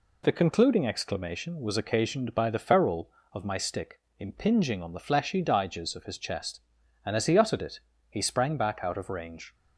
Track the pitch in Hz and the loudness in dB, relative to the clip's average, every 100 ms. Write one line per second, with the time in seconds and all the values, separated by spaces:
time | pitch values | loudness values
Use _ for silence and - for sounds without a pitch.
0 | _ _ - - 170 - 262 220 123 - | _ _ 0 4 4 6 6 4 0 -4
1 | - 98 90 85 170 170 110 104 - 113 | -4 -4 -4 -6 -8 -6 -2 -2 0 0
2 | 113 139 123 - 113 107 - 190 139 85 | 0 -2 -2 0 0 -2 4 6 6 0
3 | - _ _ 107 98 95 - - 82 - | -6 _ _ -8 -4 -4 -4 -6 -8 -14
4 | _ _ 98 - 214 233 147 98 85 87 | _ _ -12 -2 2 4 2 -2 -6 -10
5 | - 143 - 190 151 107 98 87 82 - | 0 0 2 -2 2 2 2 -6 -10 -10
6 | - - - 82 - - _ _ _ _ | -12 -10 -6 -6 -8 -14 _ _ _ _
7 | 101 107 131 180 220 - 82 - _ _ | -4 -2 4 4 4 0 -6 -12 _ _
8 | _ 107 - - 135 147 107 104 90 87 | _ -6 -2 0 0 0 -2 -2 -4 -4
9 | 92 92 85 82 - _ _ | -6 -8 -8 -14 -18 _ _